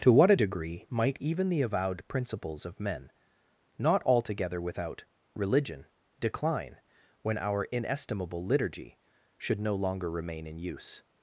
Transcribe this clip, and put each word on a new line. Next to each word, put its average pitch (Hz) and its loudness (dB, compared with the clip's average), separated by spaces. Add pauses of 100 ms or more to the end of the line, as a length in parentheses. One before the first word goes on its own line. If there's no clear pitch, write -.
To 127 8
what 156 8
a 202 10
degree 92 0
might 120 0
even 165 -2
the 170 0
avowed 95 -2
principles 90 -4
of 87 -10
men, 80 -6 (640)
not 160 2
altogether 101 2
without 85 -6 (320)
Religion, 98 0 (340)
decline, 113 -4 (460)
when 110 0
our 101 0
inestimable 98 -4
Liturgy 98 -2 (400)
should 104 -2
no 104 0
longer 95 0
remain 82 -4
in 78 -8
use! 85 -8 (200)